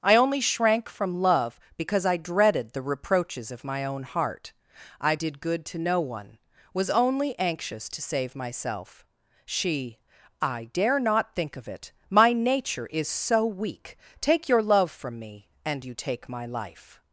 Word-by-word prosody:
I 205 +3 +9
only 270 +4 +5
shrank 225 -1 +3
from 180 -3 -3
love 175 -11 +3 0.2
because 195 +4 -1
I 180 -1 +3
dreaded 175 - +3
the 135 - -4
reproaches 140 - -1
of 125 -1 -11
my 135 0 -4
own 135 0 -5
heart; 130 - -4 0.5
I 155 +2 +3
did 155 -2 -4
good 165 -1 -3
to 170 - -7
no 175 +2 +1
one, 110 - -7 0.3
was 190 +1 -1
only 260 +4 +2
anxious 160 -11 -3
to - - -7
save 130 -4 -3
myself. 125 -2 -7 0.4
She 130 -10 -2 0.4
I 115 -1 -2
dare 205 - +2
not 220 -2 +1
think 160 -6 -4
of 125 - -13
it! - - -11 0.2
My 220 +4 +8
nature 250 +3 0
is 155 -1 -3
so 225 -1 +2
weak. 215 -1 -6 0.2
Take 325 +2 +3
your 240 -4 +5
love 200 -5 +5
from 120 -4 -10
me 105 -2 -15 0.2
and 145 -4 -3
you 125 -1 -10
take 120 +1 -6
my 120 -1 -7
life.' 115 -9 -10
165 Hz, 170 wpm, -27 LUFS, 130-215 Hz, 0.5 s, I